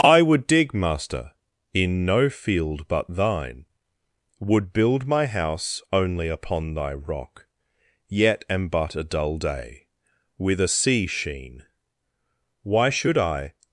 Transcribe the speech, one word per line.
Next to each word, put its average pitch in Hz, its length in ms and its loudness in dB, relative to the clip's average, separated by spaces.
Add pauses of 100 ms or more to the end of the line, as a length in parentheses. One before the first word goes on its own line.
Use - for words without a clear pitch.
I 165 200 8
would 156 240 4
dig, 160 260 2
Master, 76 580 -2 (440)
in 90 320 2
no 117 200 4
field 80 600 -2
but 80 200 -2
thine, 87 580 -4 (720)
Would 101 340 2
build 123 320 2
my 147 220 2
house 82 560 -4 (100)
only 92 340 0
upon 80 460 -4
thy 71 220 -4
rock, 69 500 -10 (640)
Yet 107 420 2
am 95 180 0
but 80 280 -2
a 80 80 -4
dull 78 340 -2
day, 71 520 -8 (480)
with 95 240 0
a 92 80 2
sea 117 380 0
sheen! 65 580 -10 (960)
Why 113 280 2
should 156 260 -2
I 76 380 -2 (180)